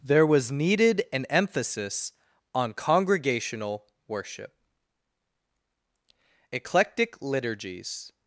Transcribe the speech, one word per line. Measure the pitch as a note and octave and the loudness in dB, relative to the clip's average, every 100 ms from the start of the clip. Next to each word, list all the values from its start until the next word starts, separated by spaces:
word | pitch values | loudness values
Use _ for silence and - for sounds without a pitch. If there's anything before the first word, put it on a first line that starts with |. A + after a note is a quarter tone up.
There | C3 D3 | 4 4
was | D#3 D3 A#2+ | 6 4 2
needed | C#3 D#3+ G#3 A3+ F#3+ - | -2 0 4 4 4 -2
an | C3+ C3 | -6 0
emphasis | D#3 G3 C3+ A#2 - G2+ - - _ _ _ _ | 0 0 -4 -4 -6 -6 -8 -10 _ _ _ _
on | B2+ B2 | -4 -4
congregational | G#2+ - E3+ F#3+ F#3+ C3+ A#2+ - A2+ G#2 G#2 _ _ _ | -4 2 2 4 0 0 -2 -4 -6 -6 -6 _ _ _
worship. | G#2 - - G#2+ _ _ _ _ _ _ _ _ _ _ _ _ _ _ _ _ _ _ _ _ | -8 -8 -14 -16 _ _ _ _ _ _ _ _ _ _ _ _ _ _ _ _ _ _ _ _
Eclectic | B2+ - F3+ G#3 - A#3 - | -12 2 2 2 0 -2 -4
liturgies. | C#3 C3+ A#2+ G#2 G2 F#2 - - - _ | -4 -2 -2 -6 -8 -10 -12 -14 -16 _